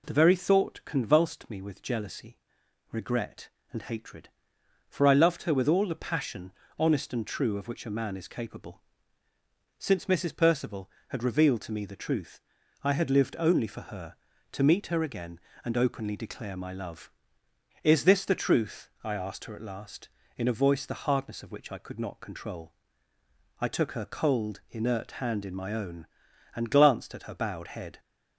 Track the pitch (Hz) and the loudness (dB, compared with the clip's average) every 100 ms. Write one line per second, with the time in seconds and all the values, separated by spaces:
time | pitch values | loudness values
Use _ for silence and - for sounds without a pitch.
0 | - 123 165 185 - 196 185 - - 139 | -2 4 6 4 4 2 2 -8 -4 -2
1 | 107 156 170 - - 98 98 95 - 117 | 4 4 4 -4 -10 -8 -8 -10 -6 -4
2 | 104 - 104 _ _ _ _ _ _ 113 | -4 -12 -16 _ _ _ _ _ _ -8
3 | 98 120 101 - - _ _ 113 - 113 | -2 -2 -2 -10 -20 _ _ -10 -6 -8
4 | - 82 - _ _ _ _ _ _ - | -8 -18 -18 _ _ _ _ _ _ 4
5 | 143 139 170 - - 135 123 180 202 160 | 6 8 4 2 0 2 4 2 0 -4
6 | - 156 - 101 92 _ _ - 160 151 | -4 -4 -4 -10 -10 _ _ 0 2 2
7 | - 120 107 - 127 101 98 113 117 107 | 0 -4 -4 -2 0 0 -6 -8 -6 -4
8 | 110 95 - - 117 101 87 - _ _ | -4 -6 -8 -8 -8 -10 -14 -16 _ _
9 | _ _ _ _ _ _ _ _ - 190 | _ _ _ _ _ _ _ _ 2 2
10 | - 180 170 - 165 156 113 101 95 _ | 4 0 0 4 4 4 -2 -8 -10 _
11 | _ 120 120 117 156 117 - 107 98 98 | _ -2 0 4 4 4 -2 -4 -4 -8
12 | - 123 85 - _ _ _ _ 143 143 | -2 -2 -2 -18 _ _ _ _ -2 0
13 | 139 139 135 - 165 170 110 - - 98 | 4 4 2 0 2 2 0 -6 -10 -10
14 | 82 - _ _ _ - 139 190 - 165 | -10 -16 _ _ _ 2 4 4 2 -4
15 | 156 104 85 85 _ - 123 120 127 - | -2 -6 -10 -12 _ -10 -4 0 0 0
16 | 107 101 107 - 107 92 92 92 92 85 | -6 -4 -8 -8 -8 -6 -8 -8 -8 -10
17 | - _ _ _ _ _ _ _ 160 156 | -18 _ _ _ _ _ _ _ 4 6
18 | 143 190 - 180 - 143 104 - - _ | 6 4 2 -2 4 2 2 -8 -20 _
19 | 113 101 92 - - 107 107 95 107 - | -6 -4 -6 -8 -12 -12 -10 -12 -14 -18
20 | - _ _ - 123 107 139 139 - - | -20 _ _ -2 -2 4 4 4 -2 -6
21 | - 139 - - 95 107 - 95 - 101 | 0 0 -2 -14 -12 -12 -10 -12 0 0
22 | 113 - - 92 110 87 80 _ _ _ | 0 -6 -12 -8 -8 -8 -10 _ _ _
23 | _ _ _ _ _ _ 123 - 151 120 | _ _ _ _ _ _ -4 0 -2 -2
24 | 104 - 156 127 107 104 _ 117 117 117 | -8 -2 0 2 -2 -8 _ -4 0 0
25 | - - 123 110 95 92 95 110 95 85 | -4 -6 -4 -4 -4 -6 -4 -4 -6 -10
26 | 78 _ _ _ _ - 117 139 147 104 | -14 _ _ _ _ -6 2 6 6 4
27 | - - - 95 113 87 85 113 90 - | -6 -12 -12 -6 -6 -6 -10 -10 -12 -14
28 | _ _ _ | _ _ _